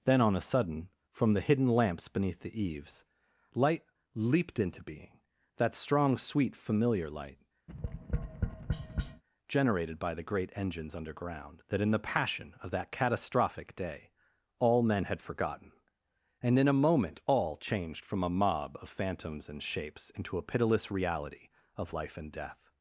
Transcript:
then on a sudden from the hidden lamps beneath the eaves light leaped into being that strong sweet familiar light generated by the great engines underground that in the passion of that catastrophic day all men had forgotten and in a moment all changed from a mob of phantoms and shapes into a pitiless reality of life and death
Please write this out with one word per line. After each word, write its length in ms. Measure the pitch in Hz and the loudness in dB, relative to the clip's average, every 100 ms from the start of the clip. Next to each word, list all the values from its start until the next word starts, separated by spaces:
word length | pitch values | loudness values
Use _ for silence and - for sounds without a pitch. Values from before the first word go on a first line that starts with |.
then 160 | - 131 | 6 6
on 140 | 110 | 6
a 60 | 92 | 4
sudden 480 | - 131 95 80 90 _ _ | 2 0 0 -4 -8 _ _
from 220 | - 117 | 2 4
the 80 | 101 | 4
hidden 260 | 90 139 131 | 4 4 6
lamps 400 | 117 110 85 - | 6 4 0 -4
beneath 320 | - 95 82 | -2 -2 -2
the 220 | 95 110 | -8 -4
eaves 440 | 98 76 71 - _ _ _ _ _ | -4 -4 -10 -18 _ _ _ _ _
light 300 | 113 139 165 _ _ _ | 0 2 0 _ _ _
leaped 440 | 113 113 160 175 - | -2 2 2 2 0
into 240 | 92 - | -2 -2
being 360 | - 76 - _ _ _ _ - | -14 -14 -18 _ _ _ _ -2
that 180 | 117 | 0
strong 420 | - - 143 143 120 | 0 0 4 4 2
sweet 380 | - 147 117 | 0 0 0
familiar 540 | - - 107 120 104 78 | -2 -2 2 2 2 -2
light 280 | 73 71 69 _ _ - - - - - - - - - - - - - - - - _ _ - | -6 -10 -14 _ _ -16 -10 -8 -8 -4 -4 -4 -4 -4 -4 -6 -6 -4 -6 -6 -12 _ _ -2
generated 500 | 143 135 95 80 82 | 2 4 2 0 -2
by 160 | 87 | -4
the 80 | 80 | -4
great 280 | 80 101 92 | -2 -2 -2
engines 400 | - 98 82 78 | -2 -4 -4 -6
underground 680 | 85 78 76 87 78 73 80 _ | -8 -8 -8 -8 -8 -12 -18 _
that 120 | 98 | 0
in 100 | 104 | 2
the 80 | 110 | 2
passion 560 | - - 135 - - - | 0 -2 -2 -4 -10 -12
of 80 | 92 | -6
that 220 | 92 92 | -4 -6
catastrophic 840 | - 123 - - 127 101 - 76 - | -2 0 0 2 2 2 -2 -14 -8
day 340 | 87 71 - _ _ _ _ _ | -8 -8 -16 _ _ _ _ _
all 240 | 120 120 | 4 4
men 220 | 117 101 | 4 2
had 180 | 92 95 | 0 -4
forgotten 500 | - - 85 73 - _ _ _ _ _ _ _ | -6 -4 -4 -4 -14 _ _ _ _ _ _ _
and 160 | 123 127 | 2 4
in 100 | 139 | 6
a 120 | 139 | 4
moment 420 | 151 165 85 - - | 4 4 2 -2 2
all 300 | 135 85 73 | 2 2 -4
changed 480 | - 107 82 76 | -4 -2 -2 -10
from 180 | - 98 | -6 -2
a 80 | 90 | 0
mob 460 | 90 101 78 69 71 | 2 2 2 -4 -10
of 80 | - | -14
phantoms 600 | - 95 - 82 76 - | -4 -4 -4 -6 -8 -8
and 140 | 76 | -10
shapes 480 | - - 76 - - | -6 -6 -6 -10 -12
into 280 | - - 90 | -10 -6 -6
a 100 | - | -2
pitiless 420 | 120 113 110 - | 2 4 2 0
reality 600 | 98 90 82 73 67 - _ _ - | -2 0 -2 -4 -12 -20 _ _ -8
of 180 | 90 | -6
life 240 | 80 78 - | -4 -6 -8
and 140 | 78 | -10
death 380 | 76 71 - _ _ | -10 -10 -12 _ _